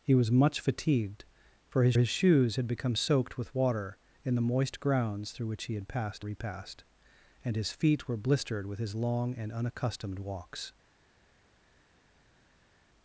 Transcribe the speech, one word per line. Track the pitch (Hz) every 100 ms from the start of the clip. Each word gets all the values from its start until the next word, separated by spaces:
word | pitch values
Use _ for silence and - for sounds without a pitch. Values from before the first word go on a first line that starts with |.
He | -
was | 131 113
much | 123 147 -
fatigued, | - - - 131 101 107 - _ _ _ _
for | 135
his | 123 120
his | 120
shoes | - 185 151 120 120
had | 120
become | - 127 110
soaked | - 139 123 -
with | 117
water | 131 131 110 98 - _ _
in | 131 120
the |
moist | 117 127 135 -
grounds | 143 131 113 101 104
through | - 113
which | 107 -
he |
had | 107 98
passed | 127 107 -
repassed, | 104 104 110 92 - - _ _ _ _ _ _
and | 123 110
his | 104
feet | - 156 151 -
were | 113
blistered | 120 139 - 107 98
with | 101
his | 113 107
long | 120 120 123 123
and | 107
unaccustomed | 117 120 - 120 - 101 95
walks. | 98 95 - - - _ _ _ _ _ _ _ _ _ _ _ _ _ _ _ _ _ _ _ _ _ _ _